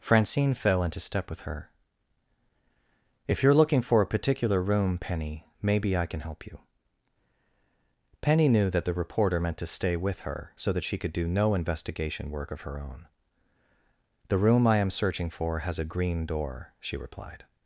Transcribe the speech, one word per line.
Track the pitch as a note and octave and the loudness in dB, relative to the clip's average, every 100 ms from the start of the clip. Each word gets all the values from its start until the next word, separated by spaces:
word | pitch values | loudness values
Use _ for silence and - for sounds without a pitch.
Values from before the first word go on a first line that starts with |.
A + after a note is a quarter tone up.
Francine | - A2+ G#2 - C#3 | 4 4 4 2 0
fell | B2+ G#2+ F#2 | 2 2 2
into | F2 E2+ | 0 -2
step | - G2 - | -4 -4 -4
with | D#2+ | -10
her. | - D2+ - _ _ _ _ _ _ _ _ _ _ _ _ _ _ _ - | -8 -10 -10 _ _ _ _ _ _ _ _ _ _ _ _ _ _ _ -2
"If | - | 2
you're | C3+ C#3+ | 6 6
looking | D3+ C3+ | 6 2
for | - A2+ | 4 2
a | G2 | 4
particular | G#2+ - C3 A2+ G2 | 0 0 0 2 2
room, | F#2 G#2 G2 F2+ | 2 2 2 -2
Penny, | - E2+ D#2 D#2 _ _ | -4 -4 -4 -8 _ _
maybe | G#2 G#2 G2 | 0 0 0
I | F#2 E2+ | -2 -2
can | E2 | -6
help | D#2+ D#2 - | -8 -12 -14
you." | - _ _ _ _ _ _ _ _ _ _ _ _ _ _ _ _ | -16 _ _ _ _ _ _ _ _ _ _ _ _ _ _ _ _
Penny | - D#3+ D3+ | 2 4 6
knew | A2+ G2 | 6 4
that | F2+ | 2
the | F2+ | 0
reporter | F2 E2 - G2+ F2 | -4 -2 0 2 2
meant | E2+ E2 | -2 -2
to | - | -4
stay | - F#2+ | -2 0
with | E2+ F#2+ F#2 | 0 -2 -4
her | - - - | -8 -10 -12
so | - - | -4 -2
that | F2+ | -2
she | - G2 | -2 -4
could | E2+ | -4
do | F2 E2+ | -2 0
no | F#2+ G#2+ | 2 2
investigation | G2 E2 E2 - D#2 D#2 - D2 | 0 -2 -4 -6 -6 -6 -6 -8
work | D2 C#2+ | -8 -8
of | D2+ | -8
her | C#2+ C#2+ | -8 -10
own. | C#2+ C2 E2 _ _ _ _ _ _ _ _ _ _ _ _ | -10 -14 -18 _ _ _ _ _ _ _ _ _ _ _ _
"The | F#2+ | 2
room | G#2 A#2+ | 4 4
I | A#2+ G#2+ | 4 4
am | G2 | 2
searching | - G2 - E2+ | 0 -2 -2 -6
for | - E2 D#2+ | -4 -4 -4
has | D#2 E2 | -4 -4
a | |
green | D#2+ F2+ F2+ E2 | -4 -2 -2 -2
door," | D#2+ D#2 C#2+ B1+ - _ | -4 -4 -4 -8 -14 _
she | - - | -10 -10
replied. | - - - - - _ | -10 -12 -14 -16 -20 _